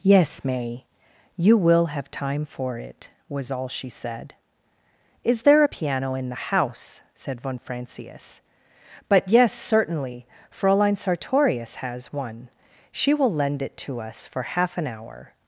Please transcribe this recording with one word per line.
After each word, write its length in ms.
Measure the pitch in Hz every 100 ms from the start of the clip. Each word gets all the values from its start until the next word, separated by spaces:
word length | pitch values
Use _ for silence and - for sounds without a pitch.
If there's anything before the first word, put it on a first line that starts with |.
"Yes, 400 | 190 196 160 -
May; 400 | 131 127 120 120 _ _ _ _ _ -
you 200 | 175 226
will 300 | 170 170 170
have 220 | 147 -
time 360 | - 139 147
for 340 | 151 - 127 120
it," 300 | 123 - - _ _
was 220 | 143 123
all 160 | 131 131
she 200 | - 127
said. 460 | - 120 117 139 - _ _ _ _ _ _ _ _
"Is 200 | - 240
there 200 | 285 302
a 60 | 294
piano 480 | - 151 131 135
in 140 | 131 127
the 180 | 123 -
house?" 540 | 196 127 120 - - _
said 280 | - - 123
von 180 | 135 127
Francius. 800 | - 123 123 - 110 - - - _ _ _ _ - - _
"But, 180 | 196 -
yes, 260 | 226 247
certainly. 720 | - - 220 - 165 131 123 - - _
Fräulein 440 | - 196 196 208 202
Sartorius 800 | - 175 - 269 285 123 117 -
has 300 | 127 123 127
one; 360 | 143 120 113 123 _ _ _ _
she 200 | - -
will 200 | 294 262
lend 280 | 156 143 143
it 140 | 135 -
to 200 | - 123
us 260 | 113 -
for 180 | - 131
half 340 | 123 - 180 -
an 100 | 147
hour. 460 | 110 113 120 - _